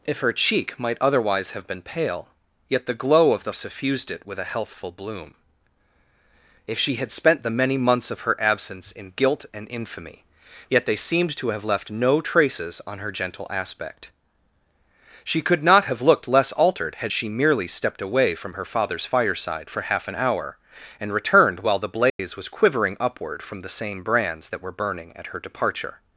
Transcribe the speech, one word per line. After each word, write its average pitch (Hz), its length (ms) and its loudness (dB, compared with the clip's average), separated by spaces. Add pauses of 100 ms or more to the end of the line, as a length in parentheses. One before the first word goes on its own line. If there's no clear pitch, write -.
If 143 160 -2
her 120 120 2
cheek - 460 0
might 120 200 -2
otherwise 107 520 2
have 98 160 -10
been 92 160 -8
pale, 95 460 -4 (400)
yet 127 180 0
the 123 80 -2
glow 143 380 6
of 101 100 0
the 104 100 -6
suffused 135 580 -4
it 85 160 -8
with 95 140 -8
a 90 60 -4
healthful - 460 -6
bloom. 92 420 -10 (1300)
If 110 140 -4
she 135 160 0
had 127 160 -6
spent - 320 2
the 113 60 0
many 131 280 2
months 123 340 2
of 107 100 -6
her - 180 0
absence 104 520 0
in 95 240 -14
guilt 135 380 2
and 107 160 -10
infamy, 104 540 -10 (460)
yet 123 160 4
they 107 100 2
seemed 170 400 0
to 123 140 -2
have 107 160 -4
left 104 260 -2
no 127 300 2
traces 127 680 0
on 101 120 -10
her 104 120 -6
gentle 95 380 -6
aspect. - 640 -8 (1120)
She 160 160 0
could 160 220 2
not 190 220 6
have 117 160 -4
looked 139 260 4
less 127 260 4
altered 151 420 0
had 110 160 -6
she - 180 -4
merely 117 400 2
stepped - 340 -4
away 104 340 2
from 92 180 -10
her 92 120 -8
father's 95 400 -2
fireside 90 640 0
for 107 120 -6
half - 260 -2
an 92 80 -8
hour, 92 400 -2 (440)
and 104 120 -4
returned 104 480 4
while 98 200 2
the 104 80 -2
blaze 110 480 0
was 95 120 -10
quivering 117 520 2
upward 80 420 -4
from 101 180 -12
the 92 80 -10
same 98 360 -6
brands 92 460 -2
that 87 120 -8
were 92 100 -10
burning 85 440 -8
at - 120 -16
her 90 120 -12
departure. - 600 -6 (160)